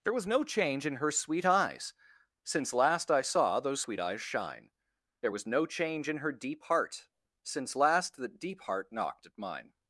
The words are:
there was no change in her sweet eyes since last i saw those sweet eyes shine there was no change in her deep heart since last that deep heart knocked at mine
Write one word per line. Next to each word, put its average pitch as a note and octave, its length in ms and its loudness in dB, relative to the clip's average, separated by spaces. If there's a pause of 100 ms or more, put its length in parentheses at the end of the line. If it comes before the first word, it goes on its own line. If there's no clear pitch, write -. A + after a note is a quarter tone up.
there G#3 100 0
was A#3 120 -2
no A#3+ 180 2
change C#3+ 440 0
in C#3+ 80 0
her D3 160 0
sweet E3 340 -2
eyes F3+ 480 2 (500)
since C#3 300 -2
last D3+ 380 4
i C#3 100 6
saw A#2+ 380 2
those C#3 220 -2
sweet G2+ 200 -4
eyes F2+ 240 -2
shine C2+ 480 -6 (520)
there A2+ 100 0
was G#2 160 -6
no C3+ 200 2
change D#3+ 440 -4
in D3+ 80 -4
her C#3+ 160 -4
deep C3+ 300 -10
heart - 440 -2 (360)
since - 320 -6
last D#3 420 4
that A#2 200 -8
deep F#3 240 -8
heart F#2+ 300 -4
knocked G2+ 340 -4
at - 120 -20
mine D#2 340 -8 (180)